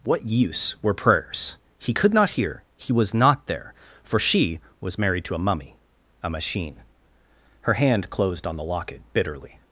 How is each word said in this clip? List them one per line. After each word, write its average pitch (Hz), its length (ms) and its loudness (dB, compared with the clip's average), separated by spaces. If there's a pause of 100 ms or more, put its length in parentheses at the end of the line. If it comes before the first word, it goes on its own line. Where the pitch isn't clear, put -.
What - 220 -2
use 113 560 0
were 104 140 2
prayers! - 640 0 (200)
He - 160 -2
could 202 220 2
not 214 180 4
hear, - 320 -2 (140)
he - 160 -4
was 113 200 2
not 131 340 4
there, 69 260 -8 (300)
for - 140 -2
she 82 420 2 (200)
Was 92 200 -6
married 92 260 0
to 95 100 -6
a 82 60 -4
mummy, 90 360 -2 (460)
a 87 80 -4
machine. 80 520 -6 (800)
Her 113 120 0
hand 117 360 2
closed 92 360 -2
on 82 100 -4
the 78 80 -8
locket 85 380 -6 (100)
bitterly. 78 480 -4 (120)